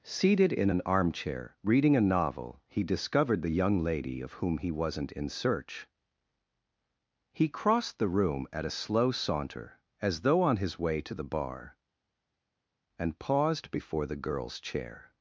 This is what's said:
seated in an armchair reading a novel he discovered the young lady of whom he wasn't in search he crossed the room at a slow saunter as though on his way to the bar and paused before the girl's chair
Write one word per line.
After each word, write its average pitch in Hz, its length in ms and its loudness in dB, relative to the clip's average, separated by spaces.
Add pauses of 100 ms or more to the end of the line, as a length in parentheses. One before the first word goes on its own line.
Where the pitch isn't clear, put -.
seated 190 480 4
in 98 180 2
an 90 180 2
armchair 80 760 0
reading 139 320 6
a 123 60 6
novel 73 680 2
he - 160 -2
discovered 104 580 0
the 82 100 -2
young 92 320 2
lady 65 380 -2
of 65 120 -10
whom 87 260 0
he 85 120 -4
wasn't 78 400 -4
in 73 160 -6
search - 600 -4 (1500)
he 156 160 2
crossed - 500 0
the 107 80 2
room 85 460 2
at 80 120 -4
a 76 40 -2
slow 117 420 0
saunter 71 680 -4 (220)
as 90 200 -2
though 147 200 2
on 143 160 2
his 92 220 -4
way 80 220 0
to - 120 -12
the 76 100 -8
bar 65 520 -6 (1200)
and 82 200 -4
paused 147 520 0
before 76 360 -2
the 73 100 -6
girl's 69 420 -6
chair 60 600 -10